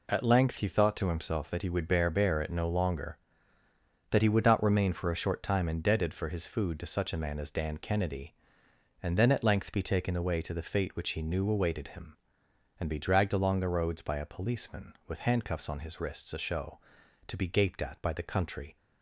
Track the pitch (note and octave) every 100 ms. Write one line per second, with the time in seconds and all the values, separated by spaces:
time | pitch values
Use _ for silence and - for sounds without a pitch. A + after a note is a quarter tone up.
0 | - G2+ A#2+ B2 C3 - G2 - G#2 -
1 | F#2+ E2 - D#2+ D2 F2 F#2 F2 D#2+ F2+
2 | E2+ F2 G2+ D#2 D#2 E2+ E2+ F2 F2+ F2
3 | - - _ _ _ _ _ _ _ _
4 | _ A2 G#2+ A2 A#2 A2+ G#2+ G#2 G2 F2
5 | F2 E2 G2 F#2 - G2 E2+ E2 F2+ G#2+
6 | E2+ - D#2 E2 - - F#2 D#2+ E2+ -
7 | F#2+ E2 D2+ D2 D2 D#2+ D#2 D2+ - G#2+
8 | F2 C#2 C#2+ _ _ _ _ _ _ _
9 | F2+ F2+ A#2+ C#3 A2+ G2+ - G2+ - F#2+
10 | - F2 F2+ E2+ - E2 - G2+ F#2+ -
11 | - - D#2 F2+ G2 G#2+ F2+ D#2 C#2+ -
12 | D2+ - _ _ _ _ _ _ E2 D2+
13 | - F#2+ G2+ F#2+ F#2+ F#2+ F#2 F2 E2 E2
14 | - D2 D2 - G2+ A#2+ - - F#2 -
15 | - D#2+ - A#2+ - - - C#2+ D#2 -
16 | D#2 - - D#2+ - D#2+ C#2 - _ -
17 | _ _ - - F2+ - G2 - C2 -
18 | D#2+ D#2+ - G2+ E2+ - C#2+ _ _ _